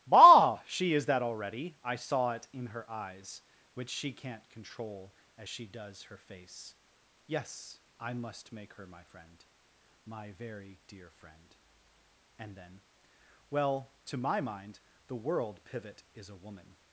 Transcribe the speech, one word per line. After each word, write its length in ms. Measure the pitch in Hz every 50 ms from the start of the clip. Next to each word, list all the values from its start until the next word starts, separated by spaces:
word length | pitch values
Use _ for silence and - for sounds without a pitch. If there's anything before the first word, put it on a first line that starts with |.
| _
Bah! 540 | - 190 233 311 349 339 247 170 131 110 - -
she 280 | - - - 185 180 156
is 120 | 147 127
that 160 | 147 139 127 123
already; 520 | 117 113 107 104 98 101 120 156 180 151 - -
I 120 | 123 123
saw 360 | 127 - - 147 131 123 120 117
it 140 | 117 - -
in 160 | - 131 123
her 220 | 113 104 117 110 -
eyes, 540 | 113 110 101 95 92 95 95 - - - _ - - - - _ _
which 160 | 127 123 -
she 220 | - - - 143
can't 380 | 117 - - 131 117 107 - _
control 640 | - 117 107 - - - 117 107 104 98 95 95 - - - _ _
as 120 | - 110
she 200 | - - - 120
does 360 | 98 92 117 104 101 98 - -
her 140 | - 104
face. 580 | 95 - - 101 92 90 90 - - - - - _ _ _ _ _ _ _ _ _ _
Yes, 540 | - 156 147 - - - - - - - - _ _ _ -
I 140 | 120 120 123
must 400 | 123 120 113 104 - - - 117
make 220 | 110 104 98 -
her 120 | - 98
my 160 | 90 87 87 85
friend; 420 | - - 90 82 82 85 82 - _ _ _ _ _ _ _ _ _ _ _ _
my 260 | 110 113 110 107 104
very 500 | 98 85 120 113 110 101 98 98 98 90 _
dear 220 | - 104 95 90 82
friend 460 | - - - 80 78 80 82 80 - _ _ _ _ _ _ _ _ _ _ _ _ _ _ _ _ -
and 160 | 113 104 98
then 260 | 95 90 87 92 98 _ _ _ _ _ _ _ _ - - - - _ _
well, 400 | 143 143 143 139 139 135 127 - _ _ _
to 120 | - -
my 240 | 127 123 139 185 214
mind, 380 | 151 117 104 98 98 104 101 - _ _ _ _ _
the 80 | - 131
world 500 | 117 107 143 175 156 120 107 101 101 _
pivot 380 | - - 120 98 104 101 - - _ _
is 160 | 113 101 98
a 60 | 101
woman. 420 | 87 90 107 104 90 - 92 90 _ _ _